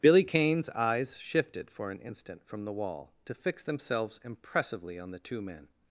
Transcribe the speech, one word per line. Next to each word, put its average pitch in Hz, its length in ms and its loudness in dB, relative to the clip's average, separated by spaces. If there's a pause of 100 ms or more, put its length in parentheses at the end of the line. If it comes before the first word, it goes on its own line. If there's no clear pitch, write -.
Billy 170 220 10
Kane's 160 460 2
eyes 117 500 0
shifted - 500 -2
for 101 220 -8
an 98 80 -8
instant - 440 -12
from 104 220 -10
the 104 80 -6
wall 92 400 -6 (120)
to - 100 -8
fix - 260 -4
themselves 117 640 -4
impressively 104 720 -4
on 90 140 -10
the 90 80 -10
two 113 240 -8
men. 82 240 -12 (240)